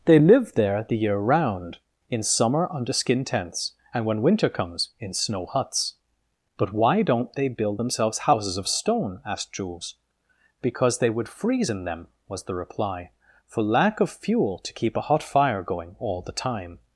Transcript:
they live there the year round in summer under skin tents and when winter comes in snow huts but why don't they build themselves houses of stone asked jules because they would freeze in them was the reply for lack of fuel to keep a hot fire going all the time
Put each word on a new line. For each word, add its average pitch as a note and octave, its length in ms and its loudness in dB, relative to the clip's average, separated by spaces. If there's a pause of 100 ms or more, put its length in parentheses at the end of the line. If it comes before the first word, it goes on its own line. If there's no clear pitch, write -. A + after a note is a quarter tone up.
they D#3+ 140 10
live G#3+ 360 8
there G#2 320 2
the A#2+ 100 0
year G#2 200 2
round G2+ 600 0 (320)
in A2+ 140 -4
summer C3+ 500 2
under B2 180 -4
skin B2+ 320 0
tents - 500 -6 (200)
and A#2 100 -2
when G#2+ 200 0
winter F3+ 260 4
comes E2+ 400 -6 (100)
in F#2 140 -10
snow F#2+ 320 -4
huts - 500 -4 (640)
but G2+ 160 0
why A#2+ 280 4
don't B2+ 320 0
they C#3 140 -2
build G#2 320 -2
themselves A#2 500 -2
houses G2+ 300 2
of G2 100 -6
stone E3 580 -2
asked - 280 -8
jules F2+ 420 -8 (680)
because A#2+ 380 0
they A#2+ 100 2
would A2 180 -2
freeze A#3 440 -2
in G2 160 -4
them E2+ 240 -8 (180)
was G2 160 -8
the F#2+ 120 -6
reply F2+ 540 -6 (380)
for - 160 -2
lack C#3 360 2
of F#3 120 2
fuel D#3 480 -2
to - 140 -14
keep A2+ 220 -2
a G#2+ 120 -4
hot D3+ 160 2
fire C3 400 0
going F2 340 -6
all F#2+ 240 -6
the - 100 -10
time F#2+ 480 -8 (160)